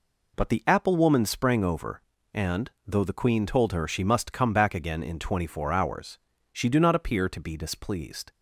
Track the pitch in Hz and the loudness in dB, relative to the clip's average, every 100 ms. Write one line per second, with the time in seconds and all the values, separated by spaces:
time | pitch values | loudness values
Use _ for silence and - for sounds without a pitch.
0 | _ _ _ - - 117 - 196 190 175 | _ _ _ -4 0 0 4 2 4 4
1 | 160 139 104 - 131 120 92 80 55 - | 6 4 2 0 2 2 2 -2 -6 -12
2 | _ _ _ 104 92 90 131 _ - 101 | _ _ _ -4 -2 -2 -6 _ -2 0
3 | 95 - 123 113 101 131 113 87 78 - | 0 0 2 2 2 2 2 0 -4 -2
4 | 95 120 - - 123 104 104 92 80 80 | 0 0 -2 -2 0 4 2 0 -4 -6
5 | 76 82 - 95 85 - 73 92 80 - | -6 -8 -4 -2 -2 -4 -2 0 -2 -4
6 | - - _ _ _ - 120 147 170 165 | -14 -20 _ _ _ -4 0 4 4 2
7 | - 107 92 - 80 78 80 - - 95 | -2 -2 -2 -4 -10 -8 -8 -8 -6 -8
8 | 71 - - _ | -8 -14 -16 _